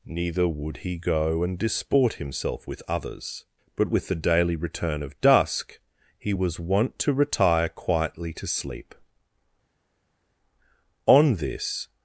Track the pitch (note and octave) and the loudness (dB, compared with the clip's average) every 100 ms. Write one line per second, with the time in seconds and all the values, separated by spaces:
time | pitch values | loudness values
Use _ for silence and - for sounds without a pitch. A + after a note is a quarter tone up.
0 | - E2+ F2 E2+ F2 D2 D2+ D2 F2+ F2 | -6 -4 -2 0 0 -2 -6 -6 -6 -4
1 | E2+ D#2+ D#2+ E2 F2 F2+ A2+ - - C#3 | -2 0 0 0 -2 -2 -4 -4 0 2
2 | B2 - C#2+ - D2+ B1 - C#2 - E2+ | 2 -2 -8 -6 -6 -6 -8 -10 -4 -4
3 | B1+ G#1 - - _ _ _ - G2+ G2 | -4 -10 -12 -14 _ _ _ -4 0 0
4 | - E2+ F2 E2+ F2 E2 D#2+ - E2+ D2+ | 0 -2 2 2 2 0 -4 -4 -4 -2
5 | C#2 - C3+ B2 D#2+ - - - _ _ | -6 2 4 4 2 -6 -10 -20 _ _
6 | _ _ G#2+ F#2+ F2+ D#2+ E2+ G2 B2+ - | _ _ -4 0 0 -2 0 2 0 -2
7 | - C3+ C#3+ - F#2+ E2 E2 - - E2 | -2 2 0 2 4 4 0 -4 0 0
8 | D#2+ - E2+ E2 F#2+ - C#2 A#1+ - - | 0 -4 -8 -6 -8 -6 -6 -10 -12 -20
9 | _ _ _ _ _ _ _ _ _ _ | _ _ _ _ _ _ _ _ _ _
10 | _ _ _ _ _ _ _ _ _ _ | _ _ _ _ _ _ _ _ _ _
11 | - C3+ D#3 F2+ C#2+ A#1 - - - _ | 6 8 8 2 -2 -6 -8 -10 -14 _